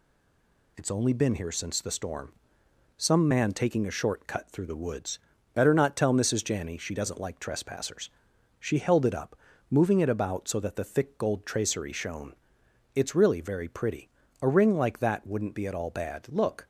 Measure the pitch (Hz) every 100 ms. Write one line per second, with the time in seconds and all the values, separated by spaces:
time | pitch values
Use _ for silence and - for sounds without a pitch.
0 | _ _ _ _ _ _ _ - - 101
1 | 123 123 135 101 85 - 87 - - -
2 | 90 73 69 _ _ _ _ _ _ _
3 | - 165 156 127 110 92 123 113 101 -
4 | 113 92 - - - - 85 80 85 71
5 | - - _ _ _ - 135 156 143 -
6 | 139 127 123 113 - 104 82 85 - 104
7 | 104 87 92 - - - - - - -
8 | - _ _ _ _ _ - 151 - 175
9 | 123 87 73 - _ _ _ 139 175 196
10 | 147 110 95 92 - 110 95 - 95 -
11 | 135 _ 110 101 - 110 104 92 71 -
12 | 95 80 71 - _ _ _ _ _ 135
13 | 135 160 202 87 85 92 85 - 117 73
14 | - _ _ _ 131 160 214 180 120 -
15 | 117 107 98 104 104 - 98 92 85 87
16 | 80 71 - 160 214 -